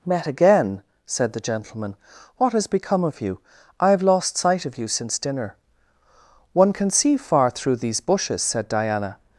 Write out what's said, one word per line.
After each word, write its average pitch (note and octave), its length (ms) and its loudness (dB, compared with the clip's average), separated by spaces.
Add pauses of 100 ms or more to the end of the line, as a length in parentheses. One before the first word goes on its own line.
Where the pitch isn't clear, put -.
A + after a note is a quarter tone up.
"Met F3 220 -2
again," C#3+ 560 4 (240)
said A#2 280 -2
the A2+ 60 -6
gentleman. A2 560 -6 (420)
"What B3 160 0
has G#3+ 140 -2
become F#3+ 360 -2
of D3+ 180 -4
you? F#2+ 180 -4 (400)
I F#3+ 120 4
have F#3 100 2
lost F#3 360 0
sight F3+ 280 0
of B2+ 120 -8
you A2+ 100 -6
since - 320 -6
dinner." C3 360 -6 (1000)
"One F#3+ 200 6
can G3 160 0
see D4 260 2
far C3+ 360 2
through B2+ 240 -2
these A2+ 240 -6
bushes," E3+ 420 -2
said - 260 -4
Diana. G#2+ 520 -2 (180)